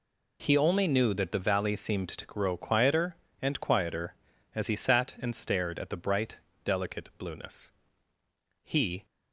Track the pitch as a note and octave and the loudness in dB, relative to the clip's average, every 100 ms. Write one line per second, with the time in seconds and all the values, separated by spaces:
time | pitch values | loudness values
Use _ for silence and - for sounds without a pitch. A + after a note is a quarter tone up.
0 | _ _ _ _ - C#3+ D#3 F#3+ F#3+ C3 | _ _ _ _ 2 4 4 2 2 4
1 | A#2+ G2 F#2+ G2 G2 G2+ G#2 G#2 - G2+ | 4 2 0 0 2 2 2 -2 -2 -2
2 | F#2 - - G#2 F#2+ F2+ - A2 C3 D#3+ | -2 -6 -8 -2 -2 -2 0 4 4 2
3 | F3 - _ _ C3+ C#3+ - A2+ E2+ E2 | -2 -8 _ _ -4 -4 0 2 2 -2
4 | E2+ _ _ _ _ A2 G#2 G#2+ - B2 | -6 _ _ _ _ -4 -2 0 4 2
5 | B2+ - B2 A#2 - G2 F2 E2+ F#2 F2+ | 2 -4 -4 -4 0 0 0 -4 -6 -4
6 | G2 G2 A2 - _ _ - F#2+ F#2 - | 0 0 -2 -10 _ _ -2 0 -2 -6
7 | - _ F2+ D#2+ - - - _ _ _ | -12 _ -8 -8 -12 -14 -16 _ _ _
8 | _ _ _ _ _ _ _ D#3 G#2 F2+ | _ _ _ _ _ _ _ 0 0 -2
9 | _ _ _ | _ _ _